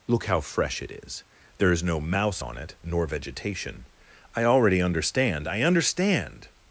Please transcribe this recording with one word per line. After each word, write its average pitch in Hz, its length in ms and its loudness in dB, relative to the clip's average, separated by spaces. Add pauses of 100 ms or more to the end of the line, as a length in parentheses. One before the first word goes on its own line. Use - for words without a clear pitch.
Look 117 180 2
how 90 160 2
fresh - 400 -2
it - 100 -10 (120)
is. - 200 -14 (340)
There 95 140 4
is 82 120 2
no 85 180 0
mouse 95 420 -2
on 58 160 -8
it, 67 260 -12
nor 85 240 -2
vegetation. 73 800 -8 (480)
I 117 100 0
already 117 360 6
understand, 87 680 0
I 101 160 -2
understand!" 175 880 0 (220)